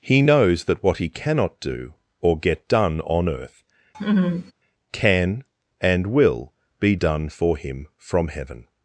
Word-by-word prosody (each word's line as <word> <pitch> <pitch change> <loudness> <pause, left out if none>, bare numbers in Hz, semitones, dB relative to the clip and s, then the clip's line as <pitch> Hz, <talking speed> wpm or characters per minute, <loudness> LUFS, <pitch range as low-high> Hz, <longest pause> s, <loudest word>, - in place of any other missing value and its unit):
He 135 +1 +4
knows 95 - +5
that - - -1
what - - +2
he 85 - -4
cannot 155 - -2
do 60 -1 -8 0.3
or 85 -2 +2
get - - -2
done 85 -8 +2
on 85 +2 -1
earth, 85 - -8 1.3
can 95 +4 +2 0.4
and 90 0 +2
will 135 +8 +2 0.3
be 100 0 +3
done 80 -4 -1
for 85 +1 -1
him 70 -2 -11
from 85 -2 -2
heaven. 65 -5 -12
85 Hz, 145 wpm, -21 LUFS, 75-100 Hz, 1.3 s, knows